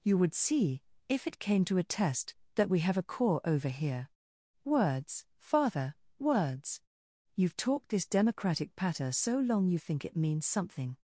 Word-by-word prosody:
You 200 -3 +4
would 180 -3 +3
see, 195 - +2 0.3
if 265 +3 -1
it 330 - -5
came 205 -2 +3
to 190 +1 +1
a 180 - +3
test, 170 -7 -1 0.2
that 210 -3 +3
we 185 - +5
have 190 +3 +1
a 185 - +1
core 240 +6 +1
over 150 -4 +1
here." 130 -1 -4 0.5
"Words, 190 - 0
Father, 210 - +1 0.3
words; 175 - 0 0.5
you've 180 -5 +1
talked 270 +2 -1
this 205 -6 0
democratic 195 -7 +1
patter 155 -8 -2
so 235 - +2
long 225 -7 +3
you 175 -1 +3
think 155 -3 -4
it - - -8
means 155 -2 0
something. 140 -11 -3
180 Hz, 165 wpm, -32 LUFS, 150-220 Hz, 0.5 s, we